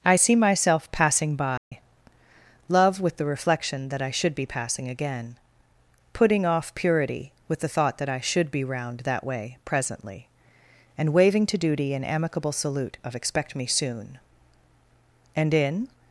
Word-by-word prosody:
I 185 +1 +7
see 185 +6 +7
myself 185 -8 +4
passing 150 -1 +3
by 135 -3 -5 0.9
Love 185 +2 +5
with 170 -3 -1
the 155 - -3
reflection 145 -2 -1
that 140 0 -5
I 135 0 -3
should 170 +4 +1
be 135 -2 -5
passing 120 +2 -4
again; 125 -2 -6 0.8
putting 215 -5 +4
off 165 -2 0
Purity 155 -6 -1 0.2
with 160 - -2
the 160 - -3
thought 150 -1 0
that 140 -1 -5
I 130 -1 -3
should 170 0 0
be 140 -2 -2
round 125 -2 -7
that 130 -2 -2
way 125 -2 -7
presently; 125 -8 -4 0.7
and 155 +1 0
waving 200 +4 +6
to 210 - 0
Duty 150 -5 -1
an 135 0 -5
amicable 155 0 -3
salute 140 -4 -3
of 125 - -10
'Expect 150 +5 -3
me 130 -3 -5
soon.' 125 -1 -2 1.2
And 155 0 +1
in 160 - +1
145 Hz, 155 wpm, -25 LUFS, 130-165 Hz, 1.2 s, I